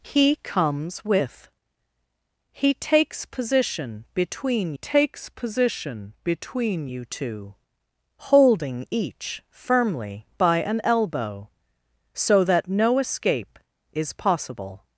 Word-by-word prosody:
He 285 0 +4
comes 160 +1 -2
with. 205 -2 -1 1.0
He 280 0 +2
takes 310 +3 +2
position 195 - -2
between 185 - -1
takes 290 - 0
position 160 - -3
between 175 - -3
you 125 -2 -8
two, 110 -6 -8 0.7
holding 170 - +5
each 230 - -4
firmly 150 - -1
by 170 -3 +4
an 215 +5 -1
elbow 135 - -1 0.6
so 200 -2 +5
that 180 0 +2
no 225 +6 +3
escape 270 - -2 0.3
is 155 -1 -4
possible. 110 - -3
180 Hz, 95 wpm, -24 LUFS, -, 1.0 s, holding